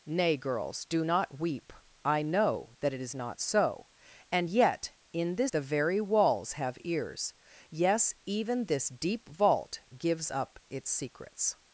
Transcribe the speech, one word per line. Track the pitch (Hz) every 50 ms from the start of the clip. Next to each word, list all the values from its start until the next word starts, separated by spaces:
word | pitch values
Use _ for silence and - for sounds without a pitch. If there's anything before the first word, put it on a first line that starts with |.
| _
Nay, | 151 156 180 180 170 156
girls, | 131 131 135 127 110 76 - - - -
do | _ 165 165 160
not | 160 170 185 180 - 139 135
weep, | 165 170 143 120 _ - - - _ - - _ _
I | 139 151 151 151
know | 151 165 202 220 165 113 85 - - 120 _
that | - 143
it | 131 127
is | 131 120 -
not | 131 123 120 - -
so, | - - - 214 180 123 - - - _ _ _ - - - - - _
and | - 180 175
yet, | 165 180 240 240 170 107 - - - - _ _ _
in | - 170 170 175 180
this | 185 254 269
the | - 156
very | 139 135 151 147 147 165 185 208
walls | 214 190 214 214 196 151 120 98 95 - -
have | 143 143 127 123 -
ears, | - 175 170 156 120 82 - - - - - _ _ - - - - _
yes, | 156 156 170 185 202 233 - - - _ _
even | - 202 214 220 214 247 247 233
this | 170 151 139 - -
deep | 131 123 - 175 220 226 _ -
vault | 147 165 208 196 147 95 64 - - - - _ 127
gives | 131 - 170 165 165 156 -
up | - 135 127 - _ - _ _
its | - 135 - -
secrets. | - - 143 123 _ - - - _ - - - - - _ _